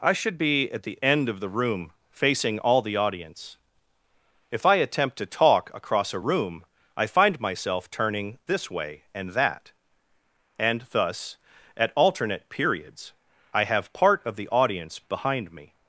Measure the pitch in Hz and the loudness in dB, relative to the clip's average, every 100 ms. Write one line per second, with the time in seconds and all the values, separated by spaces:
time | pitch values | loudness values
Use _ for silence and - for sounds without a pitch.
0 | 165 190 226 165 156 143 135 113 107 - | 2 0 -2 -2 0 0 0 -4 -8 -2
1 | 131 151 127 98 98 104 123 98 80 _ | 2 4 2 -2 -4 -2 -2 -2 -6 _
2 | _ - 139 139 120 107 120 127 110 101 | _ 0 0 2 -2 0 2 2 2 0
3 | 104 92 80 - - - _ _ _ _ | 0 -2 -14 -16 -18 -20 _ _ _ _
4 | _ _ _ _ _ 113 - 190 131 - | _ _ _ _ _ 0 2 4 2 0
5 | 135 - 101 - 160 101 - - - 107 | -2 -2 -10 4 6 6 0 -18 -2 -2
6 | 98 98 107 180 98 82 - _ _ - | 0 -4 -2 0 -2 -8 -18 _ _ -4
7 | 110 180 208 151 104 92 101 92 - - | 0 4 4 2 -6 -4 -4 -4 -4 -2
8 | 110 104 101 - - 185 - 87 76 76 | -2 -2 -6 -10 -4 -4 -4 -6 -6 -10
9 | _ 98 92 101 131 - - _ _ _ | _ -10 -4 0 0 -2 -16 _ _ _
10 | _ _ _ _ _ - 113 117 123 113 | _ _ _ _ _ -2 -2 -2 -2 0
11 | 87 90 - - _ - - - 117 - | 0 -2 -14 -16 _ -20 -20 -2 -2 4
12 | 180 180 110 98 _ - 156 90 76 - | 2 2 -4 -4 _ -4 -2 -2 -8 -20
13 | - _ _ _ _ 107 101 107 - - | -20 _ _ _ _ -2 2 0 -2 2
14 | 190 196 117 104 101 120 127 92 80 - | 4 4 -2 -6 0 2 2 0 -8 -16
15 | _ 98 135 135 90 82 73 _ | _ -4 -2 -4 -6 -14 -20 _